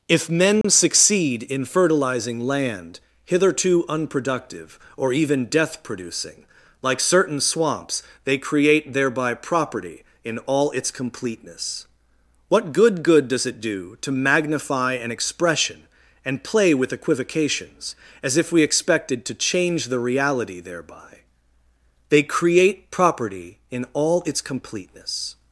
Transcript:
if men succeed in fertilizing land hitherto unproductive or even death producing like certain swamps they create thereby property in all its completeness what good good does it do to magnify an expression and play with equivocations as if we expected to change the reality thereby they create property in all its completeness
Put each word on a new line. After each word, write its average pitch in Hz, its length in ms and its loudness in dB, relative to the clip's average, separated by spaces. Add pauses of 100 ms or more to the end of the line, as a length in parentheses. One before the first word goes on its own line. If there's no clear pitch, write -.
if 160 220 2
men 196 400 2
succeed 165 720 2
in 135 220 -6
fertilizing 127 760 0
land 120 600 -4 (260)
hitherto 180 640 2
unproductive 131 920 -6 (180)
or 127 160 0
even 139 320 0
death 151 380 0
producing 90 640 -12 (360)
like 131 200 -2
certain 151 420 2
swamps 135 640 -4 (200)
they 135 140 0
create 151 560 2
thereby 127 400 -2
property 117 680 -4 (200)
in 113 160 -8
all 139 320 0
its 131 200 -6
completeness - 920 -10 (600)
what 165 240 2
good 180 320 4
good 151 240 6
does 123 200 -2
it 113 120 -8
do 98 420 -6
to 139 100 -6
magnify 139 840 0
an 120 160 -6
expression - 760 -2 (360)
and 131 200 -6
play 190 320 4
with 127 180 -2
equivocations - 1040 -4 (260)
as 135 160 0
if 165 140 0
we 165 100 4
expected 151 640 0
to 120 80 -8
change 175 520 -2
the 123 140 -2
reality 123 600 -2
thereby - 640 -16 (840)
they 147 120 6
create 180 680 2
property 98 680 -2 (140)
in 123 220 -6
all 160 340 0
its 139 140 -4
completeness - 960 -10 (160)